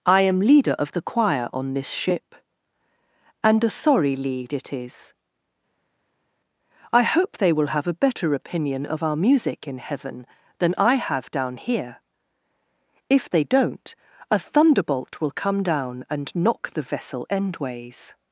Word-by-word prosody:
I 190 +1 +7
am 190 -1 +3
leader 275 +6 +6
of 145 0 -3
the 175 - -2
choir 155 - 0
on 135 +1 -4
this 135 -1 -4
ship, 180 -1 -2 1.1
and 220 +1 +5
a 230 - +4
sorry 200 - +2
lead 130 -2 -5
it 145 0 -5
is. 125 -2 -10 1.8
I 240 - +8
hope 355 - +1
they 185 -5 +3
will 150 -1 0
have 150 - -1
a 175 -1 -3
better 190 - +1
opinion 140 -1 -3
of 155 +2 -5
our 155 -1 0
music 235 - +1
in 130 -2 -7
Heaven 135 -3 -9 0.3
than 175 0 +2
I 250 +3 +5
have 135 - -3
down 130 -3 -3
here. 245 -1 -4 1.1
If 275 -1 +4
they 165 -4 +2
don't 265 - 0 0.4
a - - +4
thunderbolt 200 - +2
will 150 -3 -2
come 200 +3 -1
down 130 -7 -3
and 145 -2 -5
knock 215 +7 0
the - - -5
vessel - - -6
endways. 140 -12 -5
160 Hz, 150 wpm, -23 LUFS, 135-210 Hz, 1.8 s, I